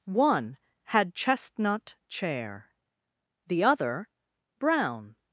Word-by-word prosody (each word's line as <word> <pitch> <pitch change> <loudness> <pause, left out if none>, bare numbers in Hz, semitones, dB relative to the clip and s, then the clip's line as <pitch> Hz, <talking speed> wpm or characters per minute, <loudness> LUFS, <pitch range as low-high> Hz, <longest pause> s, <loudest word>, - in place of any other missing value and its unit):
One 195 - +2 0.3
had 200 -5 +2
chestnut 220 -5 -1
chair; 120 - -6 0.8
the 175 -1 0
other, 275 +2 +2 0.5
brown. 230 - 0
200 Hz, 80 wpm, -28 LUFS, -, 0.8 s, One